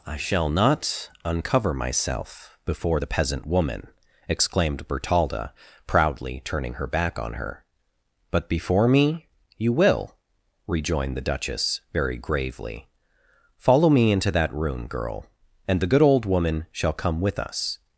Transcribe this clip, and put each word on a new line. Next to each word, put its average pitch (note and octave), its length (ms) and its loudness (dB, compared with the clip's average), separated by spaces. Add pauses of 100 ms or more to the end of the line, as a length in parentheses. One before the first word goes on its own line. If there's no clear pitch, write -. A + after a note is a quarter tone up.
"I D2+ 120 -8
shall E2 320 0
not A2 600 0 (140)
uncover E2+ 500 0
myself - 920 -6
before E2 340 0
the C#2+ 120 -2
peasant C#2+ 380 -2
woman!" D2+ 420 0 (400)
exclaimed D#2+ 580 -2
Bertalda, C#2+ 680 -2 (360)
proudly C2 560 0
turning B1 300 -6
her C2+ 120 -6
back E2+ 320 -2
on A1+ 140 -6
her. - 320 -10 (640)
"But F2 180 -2
before F#2 380 2
me C#3+ 420 2 (280)
you A#2 160 0
will." B2+ 440 2 (520)
rejoined D2+ 480 0
the C2 120 -4
duchess, - 520 -4 (120)
very C2 240 0
gravely. A#1+ 720 -6 (680)
"Follow D3+ 320 6
me A#2 240 6
into G2 180 2
that D#2+ 220 2
room, C2+ 340 -4
girl, A1+ 400 -6 (400)
and F#2 140 2
the F#2+ 60 0
good C3+ 160 4
old C#3 220 6
woman E2+ 460 0
shall D#2+ 220 -2
come E2 280 -2
with G2 180 0
us." - 400 -6 (180)